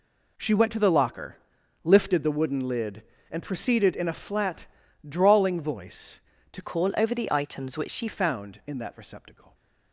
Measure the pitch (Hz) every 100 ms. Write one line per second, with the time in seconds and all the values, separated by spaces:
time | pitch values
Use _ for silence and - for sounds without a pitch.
0 | _ _ _ _ - 208 220 220 196 160
1 | 131 - 73 - _ _ _ _ 156 196
2 | - 175 151 147 156 135 127 120 110 101
3 | - _ _ 165 - 185 - 233 190 175
4 | 175 - - 208 196 160 - _ _ _
5 | 147 165 196 208 190 175 151 113 90 -
6 | - - _ _ _ - - 170 190 -
7 | 220 240 226 147 147 - 135 151 - -
8 | 226 - 175 117 101 95 - 139 110 -
9 | 104 101 - - - _ _ _ _